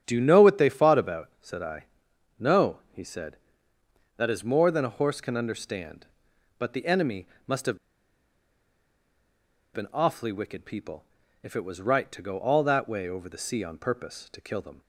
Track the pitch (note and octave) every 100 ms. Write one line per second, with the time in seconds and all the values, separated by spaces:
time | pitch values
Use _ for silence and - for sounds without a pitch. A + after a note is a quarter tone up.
0 | - A#2+ C3 F#3 G#3 G3 C#3+ - D#3 C#3+
1 | F#2 E2 - _ - F2 E2 D#2 - _
2 | _ _ _ _ A#2 F#3+ B2 - _ -
3 | F2+ F2+ D#2 - _ _ _ _ _ _
4 | _ - A#2 G2+ G#2+ C#3+ F3 D#3+ B2+ -
5 | C#3+ - - A#2 A#2 G#2+ - G2+ D#2+ D#2
6 | - _ _ _ _ _ A#2+ C#3 E3 F#3
7 | D3+ F#2+ - _ - C3 - G2 _ _
8 | _ _ _ _ _ _ _ _ _ _
9 | _ _ _ _ _ _ _ - G2 C#3
10 | E3 - A#2 G2+ G2 F#2 - G#2+ - D#2
11 | _ _ _ _ - A#2+ F2+ F2 G2 C3
12 | - - F#2+ F#2+ A#2 D3+ C#3+ C#3 - G#2+
13 | F2+ F#2 F2 - - A#2+ F2 D#2 - A#2
14 | D2+ - - - - G#2+ D#2 C#2+